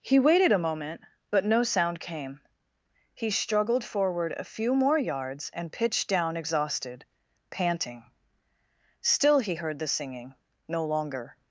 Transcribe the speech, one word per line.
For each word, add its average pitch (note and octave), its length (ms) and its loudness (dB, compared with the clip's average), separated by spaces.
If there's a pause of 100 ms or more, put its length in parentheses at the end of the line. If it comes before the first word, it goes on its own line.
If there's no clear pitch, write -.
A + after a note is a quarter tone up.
He C4+ 140 4
waited D#4+ 340 6
a F3+ 140 4
moment, D#3 360 -4 (280)
but F#3+ 160 2
no A3 160 4
sound F3 380 0
came. C#3 420 -8 (720)
He A3+ 160 -4
struggled G#3+ 540 0
forward F3+ 480 -2
a - 180 -8
few A3+ 240 -2
more C4+ 240 4
yards C#3 560 -4
and E3+ 180 -8
pitched - 360 -2
down E3+ 280 0
exhausted, D3+ 720 -2 (460)
panting. E3+ 580 -4 (920)
Still - 380 4
he G3+ 160 0
heard D#3 240 -4
the D3+ 100 -4
singing C3 460 -6 (340)
no E3 180 -2
longer. D3+ 520 -4 (140)